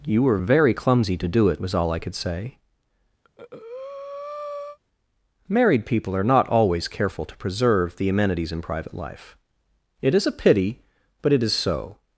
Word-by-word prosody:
"You 115 -2 +1
were 120 -8 +3
very 95 +12 +4
clumsy 115 -8 +1
to 90 - -4
do 105 +3 +3
it," - - -4
was 95 - -6
all 85 -2 0
I 85 - -4
could 90 +2 -10
say. 95 +9 -7 2.9
Married 200 - +3
people 105 -4 -3
are 95 0 -1
not 130 +3 +4
always 100 -8 +2
careful - - -4
to - - -18
preserve 95 -4 0
the 95 +1 -2
amenities 95 -5 -1
in 80 +1 -6
private - - -8
life. - - -13 0.6
It 135 - +1
is 195 +1 +3
a - - +1
pity, 100 +5 +2 0.4
but 145 - +1
it 140 -4 +4
is 110 -2 +1
so. - - -3
100 Hz, 165 wpm, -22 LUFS, 90-125 Hz, 2.9 s, very